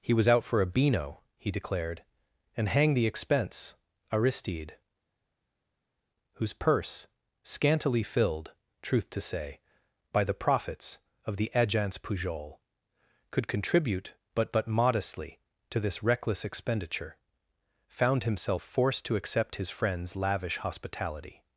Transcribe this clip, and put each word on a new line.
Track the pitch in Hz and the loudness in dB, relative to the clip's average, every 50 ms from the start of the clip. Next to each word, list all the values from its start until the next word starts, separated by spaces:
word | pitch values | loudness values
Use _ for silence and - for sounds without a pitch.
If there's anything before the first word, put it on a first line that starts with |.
He | _ - 120 | _ 2 4
was | 113 104 | 6 6
out | 117 120 120 - | 6 6 6 4
for | - - 107 | 2 2 2
a | 95 | 2
beano, | 90 - 127 139 147 120 87 73 71 - - _ _ _ | 4 4 4 4 4 4 2 -2 -4 -10 -14 _ _ _
he | _ - 107 | _ -6 -4
declared, | 90 101 - - 98 90 82 82 85 - _ _ _ _ _ _ _ _ _ _ _ | -4 -4 -4 -2 -2 -2 -2 -4 -6 -8 _ _ _ _ _ _ _ _ _ _ _
and | - 107 | -2 -2
hang | 95 98 139 151 151 143 | 2 4 4 4 4 4
the | 127 113 | 4 2
expense! | 110 - - - _ 143 135 101 - - - - - - _ _ _ _ _ _ _ - | 2 0 -2 0 _ 2 2 2 -2 -2 -4 -4 -4 -8 _ _ _ _ _ _ _ 0
Aristide, | 107 113 131 127 - - - 87 80 78 76 - _ _ _ _ _ _ _ _ _ _ _ _ _ _ _ _ _ _ _ _ _ _ _ _ _ _ _ _ _ _ _ _ | 2 2 2 2 0 -2 -4 -6 -6 -6 -10 -14 _ _ _ _ _ _ _ _ _ _ _ _ _ _ _ _ _ _ _ _ _ _ _ _ _ _ _ _ _ _ _ _
whose | - 117 107 - | -4 -4 -4 -4
purse, | _ - 156 147 101 87 - - - - _ _ _ _ _ _ _ | _ 2 2 2 2 0 -2 -6 -6 -8 _ _ _ _ _ _ _
scantily | _ - - - - 143 156 151 - 143 123 120 104 | _ -4 -2 2 2 2 2 2 0 0 0 0 -2
filled | - - 123 113 90 80 78 80 - _ _ _ _ _ _ | 0 2 2 2 2 0 -4 -8 -14 _ _ _ _ _ _
(truth | - - 135 117 - _ | -4 0 0 0 0 _
to | - 101 | -6 -4
say) | - - - 85 73 71 71 _ _ _ _ _ _ _ _ _ _ _ | -4 -2 -2 -4 -6 -8 -10 _ _ _ _ _ _ _ _ _ _ _
by | - 107 101 | 0 0 0
the | 90 98 | 0 -2
profits | _ - - 139 120 - - 80 _ - - - - _ _ _ _ _ | _ 0 0 0 0 -2 -6 -8 _ -8 -8 -8 -10 _ _ _ _ _
of | - 101 | -8 -4
the | 95 107 - - | -2 -4 0 2
Agence | 123 120 104 104 107 104 98 - | 2 2 4 2 0 0 -2 -4
Pujol, | - - - 104 90 90 90 82 76 76 73 - _ _ _ _ _ _ _ _ _ _ _ _ _ _ _ | -8 -6 -6 -4 -2 -2 -4 -4 -6 -8 -12 -14 _ _ _ _ _ _ _ _ _ _ _ _ _ _ _
could | - 143 117 | -4 -4 -2
contribute | - - 104 98 - - 175 156 127 95 92 - - - _ _ _ _ | 0 -4 -2 0 2 2 2 2 2 -2 -4 -4 -10 -20 _ _ _ _
but | 113 113 - | -2 -2 2
but | - 113 - | 0 0 0
modestly | 113 110 110 120 127 117 107 - - - - 78 82 - _ _ _ _ _ _ _ | 2 2 2 4 4 2 2 0 0 -2 -4 -10 -12 -14 _ _ _ _ _ _ _
to | - 117 | -4 -2
this | 104 101 - - 107 | 0 0 -2 0 0
reckless | 113 120 - - 117 101 - - | 0 0 0 0 -2 -2 -2 -2
expenditure, | 104 - - - - 117 107 90 82 - - 73 - - _ _ _ _ _ _ _ _ _ _ _ _ _ _ | -4 -6 -4 -2 -2 -2 -2 -4 -4 -8 -8 -8 -10 -14 _ _ _ _ _ _ _ _ _ _ _ _ _ _
found | _ - - 123 123 135 131 - | _ -2 0 2 2 2 2 0
himself | 117 107 95 - - 98 87 - | 0 0 0 0 0 -2 -2 -4
forced | - - - 123 135 127 - - | -4 0 2 2 2 0 -2 -2
to | - 117 | -2 -2
accept | 101 - - - 117 110 - - | -2 0 0 0 0 0 -2 -4
his | - 95 - | -4 -4 -4
friend's | - - 117 101 92 87 90 90 - | -2 -2 -2 -2 -2 -2 -4 -6 -4
lavish | 95 95 95 98 95 90 87 - | -2 -2 -2 -2 -2 -2 -6 -6
hospitality. | - - 95 - - - - - - 95 85 76 76 73 73 - _ _ _ _ | -4 -4 -4 -4 -4 -8 -8 -6 -6 -6 -6 -6 -8 -12 -16 -20 _ _ _ _